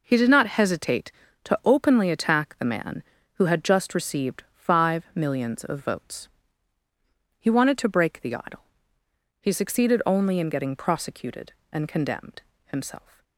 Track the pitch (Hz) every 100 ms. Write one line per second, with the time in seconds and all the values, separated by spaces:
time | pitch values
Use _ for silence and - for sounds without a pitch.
0 | _ 240 240 277 220 - 202 170 - 123
1 | - _ _ _ - - 202 277 - 247
2 | 185 156 - 156 156 - 123 110 - -
3 | _ _ _ - 175 170 - 190 - 180
4 | - 147 131 - _ _ - 170 165 165
5 | - - 151 135 117 113 - 143 120 95
6 | _ - - _ _ _ _ _ _ _
7 | _ _ _ _ 226 233 262 269 220 180
8 | 165 - 123 117 - - _ _ _ _
9 | _ _ _ _ - 175 202 - 240 240
10 | - 196 196 180 160 147 135 135 - 165
11 | - - 123 - - _ _ 156 151 165
12 | 139 110 - - _ _ _ 139 - -
13 | _ _ _